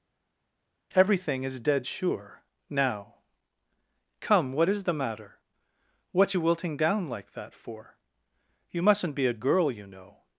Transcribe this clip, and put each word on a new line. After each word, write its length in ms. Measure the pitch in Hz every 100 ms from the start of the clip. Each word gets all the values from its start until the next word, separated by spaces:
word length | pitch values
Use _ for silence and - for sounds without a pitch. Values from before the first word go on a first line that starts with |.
| _ _ _ _ _ _ _ _ _
Everything 500 | 185 190 196 - 131
is 160 | 131 131
dead 260 | 117 143 -
sure, 560 | - 180 107 101 - _ _ _
now. 440 | 139 135 104 101 _ _ _ _ _ _ _ _ _ _ _
Come, 320 | - 202 131
what 160 | 135 165
is 160 | 208
the 80 | 185
matter? 440 | 151 127 107 101 _ _ _ _ _ _ _ _
What 240 | 180 196
you 80 | 185
wilting 360 | 165 170 170 143
down 300 | 156 214 165
like 260 | 107 -
that, 200 | - 107
for? 420 | - - 110 107 _ _ _ _ _ _ _ _
You 100 | 170
mustn't 320 | 185 202 170
be 140 | 139 131
a 60 |
girl, 360 | 110 127 180 156
you 160 | 110 98
know." 340 | 95 92 - _